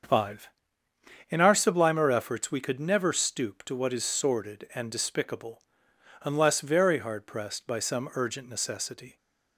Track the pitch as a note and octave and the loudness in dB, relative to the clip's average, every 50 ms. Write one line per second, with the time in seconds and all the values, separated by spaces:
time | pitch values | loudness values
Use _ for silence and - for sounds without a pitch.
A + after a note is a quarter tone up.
0 | - - C3+ A2 G#2 G2+ G#2+ G#2+ - - _ _ _ _ _ _ _ _ _ _ | 2 2 2 2 2 -2 -8 -14 -18 -20 _ _ _ _ _ _ _ _ _ _
1 | _ - - - - _ E3 E3 F3 G3+ G#3 - - A3+ F3 F3 E3+ D#3+ D#3+ D#3+ | _ -20 -20 -20 -10 _ 2 6 6 6 6 6 2 2 4 6 4 4 6 4
2 | D#3 C#3 B2 A2+ - - B2 G#2+ - - D3+ C3+ - - C3 B2+ D3+ E3+ G3+ G#3 | 4 4 4 2 0 -2 -6 -6 -4 -4 -4 -4 -4 -4 -6 -4 -2 0 0 2
3 | F3+ E3 D3 - - - - - B2+ G2+ - _ - - C3+ B2 C3 B2+ B2+ A#2+ | 2 0 0 0 -2 -2 -2 -2 -4 -4 -4 _ -10 -8 -4 -2 -2 -2 -2 -2
4 | - - - - - C#3 B2 A2+ G2 G#2 G#2 - - - - B2+ A#2+ A2+ A2+ A2+ | -4 -2 -2 0 2 2 0 0 -2 -8 -14 -14 -16 -10 -8 -8 -8 -6 -4 -4
5 | - - _ D3+ C#3+ - B2 - - A#2 A2+ _ _ _ _ _ _ _ _ _ | -4 -2 _ -4 -4 -4 -6 -10 -10 -16 -16 _ _ _ _ _ _ _ _ _
6 | _ - - - - D3 C#3+ D3+ D#3 D3+ D3 - - C#3 D3+ F3 F#3+ F#3 E3 B2+ | _ -20 -20 -8 -6 -4 2 4 4 4 4 2 -2 2 2 4 4 4 2 0
7 | A2 A2+ A2 G#2 - - - A2+ G#2 G#2 - - _ - A#2 A2 - - C3+ B2 | -2 -6 -8 -8 -10 -8 -8 -8 -6 -6 -10 -10 _ -6 -4 -4 -2 -2 -4 -4
8 | C3 D3+ - C3+ B2 A#2 - C#3 B2+ A#2+ A#2 - - - A2 G2+ - - B2 - | -6 -6 -4 -4 -4 -4 -4 -8 -12 -10 -6 -6 -4 -6 -4 -6 -8 -8 -8 -14
9 | B2+ D#3 - _ _ _ _ _ _ _ _ | -18 -20 -20 _ _ _ _ _ _ _ _